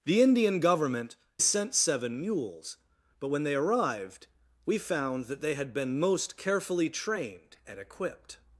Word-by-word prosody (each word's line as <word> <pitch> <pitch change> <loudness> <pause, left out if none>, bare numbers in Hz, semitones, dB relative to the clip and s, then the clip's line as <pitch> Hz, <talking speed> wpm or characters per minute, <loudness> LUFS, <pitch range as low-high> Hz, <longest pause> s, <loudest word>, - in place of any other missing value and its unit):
The 190 - +5
Indian 230 -7 +5
Government 150 -9 +1 0.2
sent 205 +4 +4
seven 120 +1 +2
mules 85 - -5 0.4
but 135 - -5
when 145 +1 -1
they 145 -1 0
arrived 140 - -1 0.4
we 220 - +1
found 135 - -3
that 140 +1 -8
they 155 0 -1
had 140 -3 -6
been 135 -1 -3
most 180 +2 +1
carefully 180 -4 -1
trained 210 - -6
and - - -14
equipped. - - -9
155 Hz, 145 wpm, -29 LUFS, 130-195 Hz, 0.4 s, The